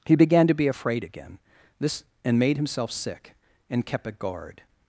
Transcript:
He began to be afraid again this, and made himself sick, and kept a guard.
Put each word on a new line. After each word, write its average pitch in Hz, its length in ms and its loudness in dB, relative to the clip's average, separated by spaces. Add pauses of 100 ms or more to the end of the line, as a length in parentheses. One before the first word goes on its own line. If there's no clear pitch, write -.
He 160 100 6
began 165 320 6
to 160 80 2
be 147 120 0
afraid 120 360 -4
again 82 360 -18 (400)
this, - 240 -4 (200)
and 120 160 2
made 139 180 2
himself 139 360 -6
sick, - 440 -12 (340)
and 120 160 -2
kept - 220 -8
a 110 40 -10
guard. 87 500 -10 (260)